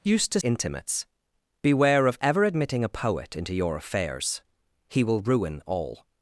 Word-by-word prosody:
used 210 +1 +3
to 210 - +2
intimates: 115 -12 -2 0.6
"Beware 140 -1 +6
of 125 - 0
ever 145 +9 +4
admitting 145 - 0
a - - 0
poet - - -4
into 85 +4 -6
your 90 -4 -1
affairs: 65 -3 -3 0.5
he 130 -3 +2
will 110 -2 0
ruin 95 - 0
all. 90 -3 -6
125 Hz, 155 wpm, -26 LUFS, 90-140 Hz, 0.6 s, Beware